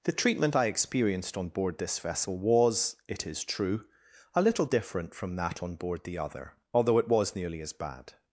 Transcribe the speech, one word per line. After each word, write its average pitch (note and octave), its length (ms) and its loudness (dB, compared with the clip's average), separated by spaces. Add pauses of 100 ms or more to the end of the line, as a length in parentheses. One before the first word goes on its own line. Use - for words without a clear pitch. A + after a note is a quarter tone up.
The - 80 2
treatment D#3 440 2
I B2+ 100 6
experienced G2+ 720 0
on F2+ 120 -4
board F#2 280 -2
this - 220 -4
vessel F2 380 -4
was, A2+ 580 4 (120)
it - 200 -6
is D#2 160 -8
true, G#2 420 -2 (480)
a F3 80 2
little G3+ 240 2
different G#2 500 -2
from F2+ 240 -6
that E2+ 240 -4
on F2 140 -6
board F2 300 -6
the F2 140 -6
other, D2 360 -8 (180)
although A#2+ 260 6
it A2 100 2
was A2 260 4
nearly E2+ 260 -4
as D#2 120 -10
bad. C2 400 -10 (200)